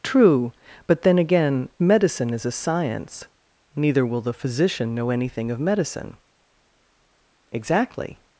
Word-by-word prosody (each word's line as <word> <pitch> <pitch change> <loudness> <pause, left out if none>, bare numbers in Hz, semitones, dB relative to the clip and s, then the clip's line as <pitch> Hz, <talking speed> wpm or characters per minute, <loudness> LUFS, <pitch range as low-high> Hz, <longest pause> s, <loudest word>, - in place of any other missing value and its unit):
True. 165 - +5 0.4
But 170 -2 +2
then 185 -1 +6
again, 160 -7 +2
medicine 175 - +3
is 115 0 -6
a 120 - -2
science, 165 +3 -4 0.5
neither 145 -3 +2
will 120 0 -3
the 120 +1 -4
physician 125 -2 -2
know 120 +1 -2
anything 120 -2 -3
of 120 - -5
medicine. 185 0 -3 1.3
Exactly. 165 - -3
140 Hz, 120 wpm, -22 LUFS, 120-175 Hz, 1.3 s, then